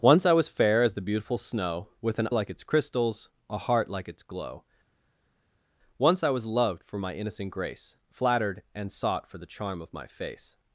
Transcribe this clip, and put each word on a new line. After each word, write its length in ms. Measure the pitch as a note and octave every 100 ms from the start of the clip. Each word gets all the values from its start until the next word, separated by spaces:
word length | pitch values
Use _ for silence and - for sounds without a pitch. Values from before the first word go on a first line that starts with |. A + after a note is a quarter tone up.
Once 240 | B2 D#3+
I 80 | F#3
was 160 | E3 D#3
fair 320 | - A2 A2
as 120 | A#2+
the 80 | G#2
beautiful 360 | F#2+ G#2 - A#2+
snow, 520 | - A2+ F#2 E2+ G#2 _
With 160 | A2+ A2
an 100 | A2+
like 220 | A#2 G2+
its 120 | F2+
crystals, 680 | - D#3 - B2+ A#2 A2 - _ _
a 80 | G2+
heart 320 | - A#2+ G#2+
like 180 | F#2+ F2
its 140 | E2
glow; 440 | - F2+ C#2 C2+ _ _ _ _ _ _ _ _ _ _ _ _ _ _
Once 240 | C#3 F#3
I 60 | D3+
was 180 | C3 A2
loved 380 | A2+ A#2 F2+
for 120 | _ G2+
my 160 | F#2+
innocent 380 | E2 G#2 - G2
grace, 460 | F#2+ E2 C2+ - - _
Flattered 540 | - B2+ A#2+ G#2 F2+ _
and 200 | G#2 G2+
sought 360 | - A2 F#2 -
for 100 | F#2
the 120 | F2
charm 300 | - G2+ F#2
of 120 | E2
my 140 | D#2 B1
face. 480 | - E2 A#1+ - - _